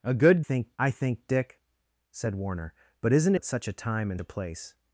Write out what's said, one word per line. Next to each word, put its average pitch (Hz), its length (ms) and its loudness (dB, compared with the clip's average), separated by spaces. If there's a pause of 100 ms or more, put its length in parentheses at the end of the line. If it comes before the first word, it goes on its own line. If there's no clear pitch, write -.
"A 123 120 -2
good 160 260 6
think, 131 400 -2
I 135 120 2
think, 131 360 -4
Dick," 131 340 -2 (500)
said 104 240 -6
Warner, 92 380 -6 (300)
"but 117 100 2
isn't 160 220 4
at 180 80 0
such - 240 -6
a 101 60 -6
time 110 380 -4
and 87 100 -6
a 87 100 -10
place? 87 460 -10 (180)